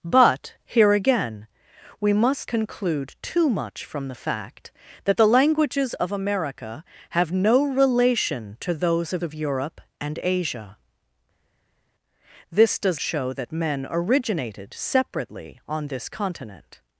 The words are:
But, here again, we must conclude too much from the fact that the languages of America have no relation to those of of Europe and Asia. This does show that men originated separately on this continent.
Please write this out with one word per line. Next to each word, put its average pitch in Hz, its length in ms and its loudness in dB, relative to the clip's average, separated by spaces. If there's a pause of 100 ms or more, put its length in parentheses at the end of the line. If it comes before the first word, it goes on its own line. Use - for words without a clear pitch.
But, 170 520 4 (100)
here 208 280 4
again, 185 540 0 (520)
we 208 140 2
must 233 360 2
conclude 175 760 -2
too 339 260 0
much 139 380 -2
from 139 220 -6
the 127 80 -8
fact - 560 -6 (320)
that 196 120 2
the 220 120 6
languages 277 680 2
of 175 180 -2
America 170 720 -4 (260)
have 170 220 2
no 214 320 4
relation 247 960 0
to 175 140 -2
those 170 400 0
of 170 100 -2
of 156 100 -6
Europe 147 460 -4 (220)
and 147 200 -4
Asia. 135 560 -4 (1700)
This 214 280 4
does 175 220 0
show 131 340 -4
that 127 180 -8
men 156 380 -2
originated 170 840 -2
separately 107 920 -4
on 151 200 -4
this 131 200 -6
continent. 135 720 -8 (200)